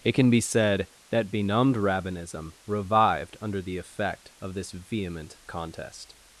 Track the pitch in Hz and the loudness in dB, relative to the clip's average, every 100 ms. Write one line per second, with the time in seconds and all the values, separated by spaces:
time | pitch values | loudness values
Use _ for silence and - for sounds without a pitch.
0 | 120 127 127 117 - 117 107 98 92 - | 2 4 6 6 4 2 2 2 -2 -10
1 | _ 117 101 104 98 107 135 117 98 92 | _ -2 0 -2 0 4 4 4 2 0
2 | 92 90 85 82 80 - - 104 95 110 | -4 -8 -10 -12 -14 -16 -6 -4 2 4
3 | 107 80 76 - 110 98 90 90 - - | 4 2 -4 -8 -6 -6 -6 -8 -8 -4
4 | 101 82 - - 98 92 90 90 87 110 | -4 -4 -16 -14 -10 -8 -10 -12 -6 -6
5 | 92 85 78 - - 87 82 - - - | -4 -8 -12 -18 -12 -10 -8 -10 -14 -16
6 | - - - - | -20 -20 -20 -20